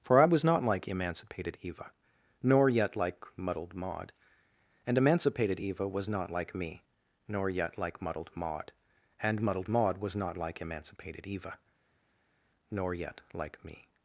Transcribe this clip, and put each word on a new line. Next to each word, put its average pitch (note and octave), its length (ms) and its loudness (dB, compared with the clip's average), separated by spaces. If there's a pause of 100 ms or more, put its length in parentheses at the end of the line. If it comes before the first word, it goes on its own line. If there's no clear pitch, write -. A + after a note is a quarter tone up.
For B2+ 180 8
I D3+ 60 12
was E3 180 4
not E3 200 4
like G#2 240 2
Emancipated F2+ 720 -4
Eva, - 300 -10 (500)
nor C3+ 280 6
yet A2+ 260 2
like F2+ 280 -2 (140)
Muddled F2 380 -4
Maud; F2+ 360 -8 (760)
and B2 100 2
Emancipated C3 640 4
Eva G2 280 -4
was G2 220 -4
not F#2 220 -4
like F2 240 -4
me, F2 280 -6 (440)
nor G2 240 -2
yet F2 260 -2
like F2 240 -6
Muddled D#2+ 320 -6
Maud; E2 380 -6 (480)
and A2 240 -2
Muddled F#2+ 260 -2
Maud G#2 300 2
was G2+ 180 -6
not F2+ 220 -4
like E2 240 -6
Emancipated E2 680 -10
Eva, G2 320 -8 (1120)
nor F#2 240 -2
yet E2+ 280 -8 (100)
like D2+ 320 -8
me. D#2 240 -16 (160)